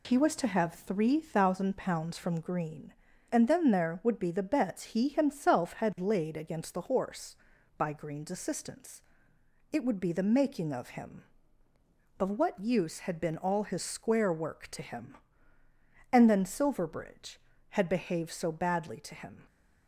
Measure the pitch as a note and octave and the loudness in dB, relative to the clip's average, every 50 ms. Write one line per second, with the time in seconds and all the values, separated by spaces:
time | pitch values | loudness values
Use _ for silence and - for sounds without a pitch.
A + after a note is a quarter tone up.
0 | _ - B3 B3 D4 D#4 D4+ - - A3 F#3 F#3+ E3+ E3+ - - - - G3 G3 | _ 2 2 4 4 2 2 0 -4 0 2 2 0 0 -2 -12 -10 -6 -2 0
1 | A3 A#3+ C#4 D#4+ D#4 - - A3 F#3+ F#3 F#3 F#3 F#3+ F#3+ G3 - - F#3+ E3+ E3 | 2 2 2 0 -2 0 2 4 4 4 2 0 -2 -2 -2 -4 -2 -2 -2 -2
2 | D#3+ E3+ E3 - - F#3 E3+ E3 D#3 - F3+ F3+ E3 D#3 D#3+ - - - - _ | -2 -6 -8 -6 -4 -4 -4 -4 -4 -4 -4 -4 -4 -6 -8 -14 -18 -20 -20 _
3 | _ _ _ _ _ _ - A#3 A#3 A#3 D#4 F4+ E4+ C4 G#3 F3+ E3 E3 E3 F3+ | _ _ _ _ _ _ 4 4 6 6 4 4 6 4 4 4 2 0 -2 0
4 | - A#3 A3+ - F#3+ F3 E3 G3 F#3+ F#3+ - C#4+ G3+ F3 - - - - - A3 | 0 -2 0 0 -4 -2 -2 -2 -2 0 2 0 0 0 -2 -12 -16 -4 0 0
5 | B3 D4 - D#4+ D#4 C#4+ - - - F4+ D#4 G3 E3+ - - - A3+ A3 F#3 - | 0 2 2 2 0 0 0 0 2 4 4 4 2 -2 -4 -2 -2 -2 -2 -2
6 | F3+ G3+ A3 F3+ D#3 D#3 D3+ D#3 D#3 - E3+ D#3+ D#3 - - F3+ - - C4 A3 | -2 0 0 0 0 -2 -6 -10 -8 -8 -8 -8 -8 -8 -10 -10 -4 0 0 0
7 | D#3 - - - - - - _ _ _ _ _ _ _ _ _ D#3 D3+ D3 D3+ | 0 -2 -8 -14 -16 -16 -18 _ _ _ _ _ _ _ _ _ -2 -2 -2 -8
8 | - D3+ C#3+ D3 D3+ - F3+ - - - D4 - - - - - - - - - | -10 -10 -8 -10 -8 -8 -8 -6 -4 -6 -6 -6 -8 -12 -16 -16 -20 -20 -20 -20
9 | _ _ _ _ _ _ _ _ _ _ _ _ _ _ - D#4 A#3 B3+ A3+ F#3 | _ _ _ _ _ _ _ _ _ _ _ _ _ _ -4 -2 0 0 -2 0
10 | F#3+ F3 E3 F#3+ F#3+ G#3 A3+ C4+ C#4 A#3+ - - E3+ D3+ C#3 B2 B2+ - - C#3+ | -2 -2 0 0 2 4 4 4 4 2 0 -4 -4 -4 -4 -6 -8 -10 -12 -12
11 | - B2 - - - _ _ _ _ _ _ _ _ _ _ _ _ _ _ _ | -12 -12 -16 -20 -20 _ _ _ _ _ _ _ _ _ _ _ _ _ _ _
12 | _ _ _ _ G3 F#3+ G#3 A3 D#4 F#4 - - F#3+ A#3 B3 A3+ E3+ D#3+ - - | _ _ _ _ -2 -2 0 0 0 0 0 -4 -2 2 2 2 2 0 -6 -8
13 | - - F3 D#3+ - E3 D#3+ - - F#3 G3 G#3 G#3 - G3 E3+ - - - - | -6 -6 -4 -2 -2 -4 -4 -2 -2 0 0 0 -2 -2 -6 -6 -6 -8 -10 -6
14 | - - A3+ A3+ A3 F#3+ E3 D#3+ D#3+ C#3 - - - - - - D3 - - A#2+ | 0 0 2 2 2 2 0 0 -4 -6 -6 -10 -14 -14 -12 -12 -12 -10 -10 -12
15 | A2 - - - _ _ _ _ _ _ _ _ _ - _ _ _ _ _ - | -12 -14 -20 -20 _ _ _ _ _ _ _ _ _ -20 _ _ _ _ _ -20
16 | - _ - B3 A#3+ A3 G#3+ G3 F#3+ - - - C#4+ C#4+ B3 - F3 D3+ - - | -4 _ 8 10 10 10 8 6 2 0 0 0 0 0 2 0 -4 -4 -4 -10
17 | - - - - - - - _ _ _ _ _ _ _ - - G3 D#3+ F#3+ E3+ | -12 -12 -18 -18 -18 -20 -20 _ _ _ _ _ _ _ 0 0 0 2 0 -2
18 | - - F#3 E3 E3 D#3+ - - - E3+ D#3+ D#3+ F3+ F3 F3 E3+ D#3+ E3 - - | -2 -2 -4 -4 -4 -4 -8 -4 -4 -6 -2 -2 0 0 0 0 -2 -6 -14 -14
19 | - - E3 - - - G#2 - - _ _ _ _ _ _ _ _ | -14 -16 -16 -14 -16 -16 -16 -18 -20 _ _ _ _ _ _ _ _